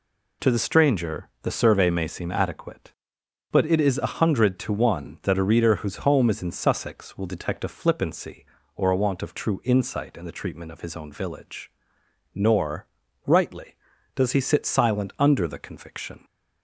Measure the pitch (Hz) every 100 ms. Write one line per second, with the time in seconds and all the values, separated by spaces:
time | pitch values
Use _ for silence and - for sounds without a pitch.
0 | _ _ _ _ 139 120 - 160 151 95
1 | 82 78 - _ 92 - 117 98 90 87
2 | 80 - 85 85 90 82 - - - _
3 | _ _ _ _ _ 151 151 160 143 123
4 | - - 165 127 104 92 - 104 117 80
5 | 71 80 - 95 95 117 113 104 104 -
6 | 143 143 123 101 87 - 147 - - -
7 | - - 95 92 - 101 95 - 165 165
8 | 82 - 80 - _ _ _ - 92 92
9 | 104 92 85 - - 98 123 127 123 -
10 | 71 - 85 - 95 78 82 - 85 82
11 | 76 71 92 76 - - - _ _ _
12 | _ _ _ 98 107 104 78 85 - _
13 | _ _ - 170 170 - - _ _ _
14 | _ - 127 143 - 147 - - 117 104
15 | 101 - 143 127 82 - - 82 - -
16 | - - _ _ _ _